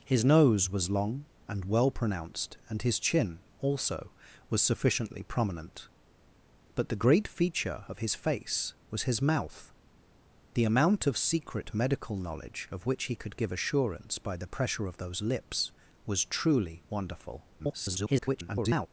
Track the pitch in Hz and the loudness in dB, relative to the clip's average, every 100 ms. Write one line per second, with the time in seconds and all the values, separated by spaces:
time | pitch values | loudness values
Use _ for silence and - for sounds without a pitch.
0 | - 127 123 156 143 104 95 98 87 101 | 2 4 8 8 8 6 2 0 2 2
1 | 104 135 147 - - 101 95 110 135 - | 0 -4 -10 -20 -8 -6 0 4 4 2
2 | 113 92 82 - - - - 107 120 - | 0 -2 -6 -8 -10 -12 -8 -2 0 0
3 | - 165 104 85 - - 139 143 - 85 | 0 2 0 -4 -16 -4 -2 -2 -4 -6
4 | - - - - - 110 - 117 131 - | -8 -18 -20 -20 -2 0 2 2 2 2
5 | 113 - 95 - 107 85 78 - - _ | -4 -8 -4 0 0 -2 -10 -16 -20 _
6 | _ _ - _ _ - - - 117 104 | _ _ -20 _ _ -20 -8 -4 -2 2
7 | 117 175 208 - 175 - 95 76 104 98 | 6 6 4 -2 0 0 -4 -6 -10 -6
8 | 110 - 156 135 - - - - - 104 | -4 -2 -2 -4 -4 -6 -6 -10 -8 -4
9 | - 117 139 156 80 - - - _ - | -2 2 2 2 -2 -10 -20 -20 _ -20
10 | _ _ _ - - - 113 117 165 208 | _ _ _ -20 -4 0 4 4 4 4
11 | 147 - - 165 - 107 - 107 127 143 | 0 0 -2 -2 -2 -8 -4 -2 0 -2
12 | - 101 90 76 - - - 95 123 131 | -2 -4 -4 -6 -8 -10 -10 -6 -4 -4
13 | - 120 101 - 107 92 - 143 123 82 | -4 -6 -8 -4 -4 -2 0 0 0 -4
14 | - - 107 90 90 - 131 - 98 - | -8 -8 -6 -6 -8 -4 -4 -2 -6 -6
15 | 90 90 107 127 - - - - - _ | -8 -4 -2 -2 -4 -6 -6 -8 -20 _
16 | - 98 - - 160 139 87 82 - 104 | -4 -2 -2 0 2 2 0 -8 -8 -6
17 | 92 85 - 60 - - 143 - - 139 | -6 -8 -10 -14 -16 -8 -6 -6 -6 -4
18 | 104 135 - 135 85 101 101 160 - | 0 0 0 -4 -4 -2 0 0 0